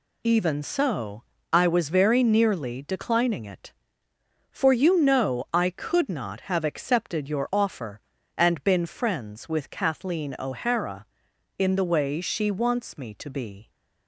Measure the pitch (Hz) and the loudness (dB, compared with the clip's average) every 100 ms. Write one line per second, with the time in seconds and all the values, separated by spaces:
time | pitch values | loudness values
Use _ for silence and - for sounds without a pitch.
0 | _ _ 226 226 170 143 147 - 277 170 | _ _ 2 2 2 -2 -4 -2 0 0
1 | 107 107 _ _ _ 175 180 175 143 180 | -4 -8 _ _ _ 2 4 2 2 2
2 | 202 247 240 220 226 185 131 123 143 185 | 4 4 4 4 4 0 -4 -6 -6 -8
3 | - 233 254 170 104 95 - _ _ _ | 0 0 0 -2 -6 -12 -18 _ _ _
4 | _ _ _ _ _ - 269 247 302 370 | _ _ _ _ _ 2 4 6 4 4
5 | 277 269 170 123 - 175 180 - - 349 | 4 4 2 -2 0 0 0 -2 0 0
6 | 285 156 104 98 - 175 151 - - 240 | 0 -4 -6 -8 -4 -2 -2 -6 0 0
7 | - 160 139 147 139 208 202 - 110 101 | 0 -6 -2 -4 -2 0 -2 -4 -10 -10
8 | _ _ _ - 175 165 - 180 170 - | _ _ _ 0 0 2 0 0 0 -4
9 | 233 160 107 107 - 160 - - 175 156 | -4 -4 -8 -12 -4 -4 -4 -4 -4 -2
10 | 185 170 147 131 135 127 240 240 131 98 | -6 -4 -4 -6 -6 -4 -2 -2 -2 -8
11 | - _ _ _ _ - 190 190 180 165 | -14 _ _ _ _ -2 0 0 2 2
12 | 139 151 180 - 208 190 240 240 - - | 0 -2 -4 -2 -2 0 0 -2 -6 -10
13 | 120 104 147 135 113 98 - _ _ _ | -10 -10 -8 -6 -6 -10 -18 _ _ _